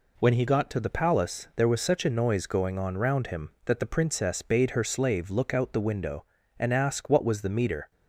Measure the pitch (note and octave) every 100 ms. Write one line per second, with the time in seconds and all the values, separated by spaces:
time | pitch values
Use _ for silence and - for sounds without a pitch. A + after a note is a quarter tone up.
0 | _ _ B2 A#2+ A#2+ C#3 - C3 G#2+ -
1 | E3 C#3+ F2 - - - A#2 A#2 - F3+
2 | D#3 A#2 A#2+ G2+ - G2 F#2 F#2+ F#2+ F#2
3 | B2 C#3 A#2+ E2 D2+ _ - A#2+ - -
4 | D#3+ - F#2 - - A2+ B2+ C3 A2 -
5 | C3 F#2+ F2+ G2 C3 B2+ B2+ A2+ G#2+ G#2
6 | D#2+ C#2+ _ _ _ - A#2+ B2+ C#3 -
7 | - C#3+ A#2 G#2 F#2+ G#2+ A#2+ D2+ - _